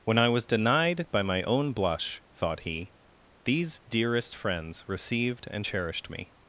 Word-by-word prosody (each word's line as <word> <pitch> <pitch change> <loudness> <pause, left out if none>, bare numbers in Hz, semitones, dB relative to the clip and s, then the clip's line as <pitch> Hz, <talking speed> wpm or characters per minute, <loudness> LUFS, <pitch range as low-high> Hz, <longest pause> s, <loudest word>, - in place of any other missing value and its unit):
"When 110 0 +2
I 115 0 +8
was 120 -1 +2
denied 155 +10 +4
by 100 - +3
my 95 -1 0
own 135 +6 +2
blush," 95 -7 -1
thought - - -3
he, 85 +3 -6 0.5
"these 160 +6 +1
dearest 120 +1 +1
friends 80 -5 -4
received 120 +6 -1
and 105 -1 -4
cherished 90 -5 -3
me. - - -10
115 Hz, 155 wpm, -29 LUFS, 95-120 Hz, 0.5 s, I